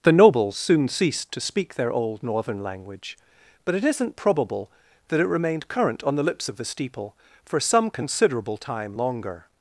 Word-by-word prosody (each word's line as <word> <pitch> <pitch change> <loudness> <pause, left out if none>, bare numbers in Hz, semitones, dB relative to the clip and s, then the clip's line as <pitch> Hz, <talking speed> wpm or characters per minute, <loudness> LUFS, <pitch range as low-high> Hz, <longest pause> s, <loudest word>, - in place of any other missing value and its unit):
The 165 - +8
nobles 165 - +8
soon 155 -7 +4
ceased 160 +3 -1
to - - -6
speak 175 - -3
their 125 -3 -1
old 110 -3 -3
northern 110 -3 -3
language, 95 0 -11 0.5
but 180 - 0
it 190 - -2
isn't 280 -5 0
probable 205 -2 0 0.4
that 160 - +1
it 170 - +4
remained 160 -2 -1
current 240 -3 -1
on 140 - 0
the 145 - 0
lips - - -2
of - - -8
the 120 - -9
steeple 110 -7 -7 0.3
for - - -2
some 230 -1 +4
considerable 120 - 0
time 105 -1 -8
longer. 115 -7 -5
130 Hz, 180 wpm, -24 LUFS, 110-175 Hz, 0.5 s, The